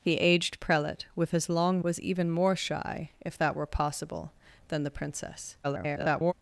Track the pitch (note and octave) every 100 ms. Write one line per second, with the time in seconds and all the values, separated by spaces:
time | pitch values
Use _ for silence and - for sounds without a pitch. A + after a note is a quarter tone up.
0 | - D#3+ F3 F3 - - - D#3+ D3+ -
1 | - - E3 E3+ - E3+ F3 F#3 F3 E3+
2 | - F#3 E3+ E3 F#3+ F#3 - D3+ - -
3 | D#3+ _ - - D#3 D3 D3 - D3 -
4 | D#3 - D#3 - - - - D#3 C#3+ -
5 | D3 - - - - - C#3+ C#3 D3+ C#3+
6 | D#3+ C#3+ E3+ -